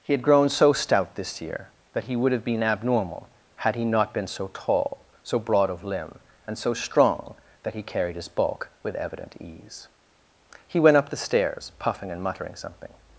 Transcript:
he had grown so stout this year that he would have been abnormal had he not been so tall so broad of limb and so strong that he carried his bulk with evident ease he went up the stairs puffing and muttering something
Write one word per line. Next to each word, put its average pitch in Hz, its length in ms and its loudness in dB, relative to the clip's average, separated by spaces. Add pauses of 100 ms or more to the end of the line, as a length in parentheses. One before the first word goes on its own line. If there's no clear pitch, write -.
he 143 100 -2
had 131 80 0
grown 143 280 6
so 147 240 6
stout 98 420 0
this - 260 -8
year - 280 -8 (240)
that 107 120 -4
he 123 120 -4
would 127 160 2
have 117 120 -2
been 113 180 -2
abnormal 107 680 -2 (280)
had 110 200 0
he 120 80 -2
not 110 300 0
been 101 140 -4
so 95 260 -8
tall - 500 -2 (180)
so - 160 -2
broad 104 320 2
of 90 140 -8
limb 92 300 -6 (320)
and 110 120 -6
so 120 160 -2
strong - 600 2 (280)
that 107 120 -6
he 107 80 -8
carried 87 340 -2
his 85 120 -10
bulk - 420 -2 (120)
with 95 140 -6
evident - 440 -8
ease - 480 -16 (760)
he 175 140 0
went 156 160 10
up 143 140 4
the - 60 -4
stairs - 600 0
puffing 101 320 -4
and 87 120 -6
muttering 92 340 -6
something - 360 -14 (260)